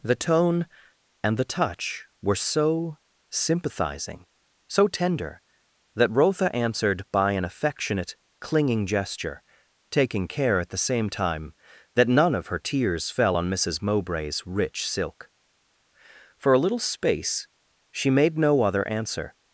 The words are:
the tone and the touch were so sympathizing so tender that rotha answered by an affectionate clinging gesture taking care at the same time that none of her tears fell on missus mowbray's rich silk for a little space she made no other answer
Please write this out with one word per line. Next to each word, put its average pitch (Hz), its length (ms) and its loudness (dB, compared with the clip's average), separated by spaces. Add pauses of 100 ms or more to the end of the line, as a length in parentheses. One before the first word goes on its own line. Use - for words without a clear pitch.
the 117 120 2
tone 170 500 0 (580)
and 110 140 2
the 131 80 0
touch - 600 -6 (160)
were 98 140 2
so 160 600 0 (320)
sympathizing - 960 -2 (420)
so 202 200 4
tender 165 560 -4 (520)
that 117 140 4
rotha 175 460 2
answered 110 560 0
by 98 220 2
an 92 120 -2
affectionate 98 720 -4 (240)
clinging 123 480 0
gesture 92 560 -4 (480)
taking 117 360 0
care 120 320 0
at 87 100 -4
the 101 80 -8
same 113 320 0
time 80 440 -4 (420)
that 120 120 6
none 143 260 4
of 92 140 -2
her 87 100 -4
tears 101 540 -2
fell 98 260 2
on 87 140 0
missus 90 320 -2
mowbray's 90 640 -2
rich 92 420 -4
silk - 420 -6 (1080)
for 135 160 4
a 131 60 6
little 196 180 0
space - 720 -2 (440)
she - 180 0
made 156 280 4
no 147 240 4
other 98 260 0
answer 107 460 -6 (200)